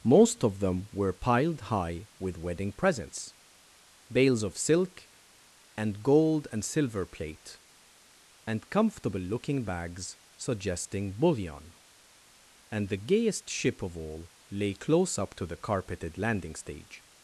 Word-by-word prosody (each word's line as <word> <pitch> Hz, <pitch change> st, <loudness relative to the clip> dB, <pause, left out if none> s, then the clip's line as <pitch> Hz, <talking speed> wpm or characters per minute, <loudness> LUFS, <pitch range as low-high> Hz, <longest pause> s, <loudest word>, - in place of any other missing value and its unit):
Most 230 Hz, -, +8 dB
of 100 Hz, -5 st, +2 dB
them 95 Hz, 0 st, -1 dB
were 100 Hz, -1 st, +1 dB
piled 125 Hz, -, +2 dB
high 100 Hz, -3 st, -3 dB
with 95 Hz, -2 st, -5 dB
wedding 90 Hz, +4 st, -5 dB
presents 185 Hz, -, -1 dB, 0.8 s
bales 125 Hz, -3 st, +5 dB
of 100 Hz, -, -4 dB
silk, 180 Hz, +4 st, +2 dB, 0.7 s
and 105 Hz, -1 st, -3 dB
gold 155 Hz, +2 st, +5 dB
and 105 Hz, -2 st, -3 dB
silver 115 Hz, -, 0 dB
plate, 75 Hz, -2 st, -12 dB, 0.9 s
and 110 Hz, -1 st, -4 dB
comfortable 200 Hz, -, +1 dB
looking 120 Hz, +8 st, -3 dB
bags 90 Hz, 0 st, -7 dB, 0.2 s
suggesting 95 Hz, 0 st, -3 dB
bullion; 90 Hz, -, 0 dB, 1.0 s
and 105 Hz, -2 st, -2 dB
the 105 Hz, -, -1 dB
gayest 200 Hz, -, +1 dB
ship 130 Hz, -3 st, 0 dB
of 90 Hz, -5 st, -7 dB
all 80 Hz, +1 st, -11 dB, 0.2 s
lay 100 Hz, 0 st, -2 dB
close 165 Hz, -, +3 dB
up -, -, -4 dB
to -, -, -6 dB
the -, -, -9 dB
carpeted 85 Hz, 0 st, -4 dB
landing 95 Hz, -9 st, -2 dB
stage. -, -, -13 dB
105 Hz, 130 wpm, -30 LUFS, 90-140 Hz, 1.0 s, Most